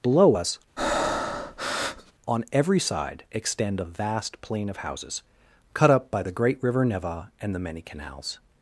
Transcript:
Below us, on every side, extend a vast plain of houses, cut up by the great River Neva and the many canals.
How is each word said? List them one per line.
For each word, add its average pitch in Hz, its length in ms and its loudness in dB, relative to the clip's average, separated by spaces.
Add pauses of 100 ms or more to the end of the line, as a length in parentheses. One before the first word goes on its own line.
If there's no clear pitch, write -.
Below 143 320 8
us, - 260 -2 (1700)
on 117 260 0
every 165 260 4
side, 73 540 -2
extend 104 480 -2
a 87 60 -4
vast 107 560 -4
plain 104 260 -4
of 98 100 -8
houses, - 440 -10 (500)
cut 151 180 6
up 131 200 4
by 101 120 -2
the 92 100 -4
great 120 300 2
River 127 220 2
Neva 90 560 -2
and 101 160 -4
the 90 40 -2
many 82 200 -6
canals. 71 600 -12 (220)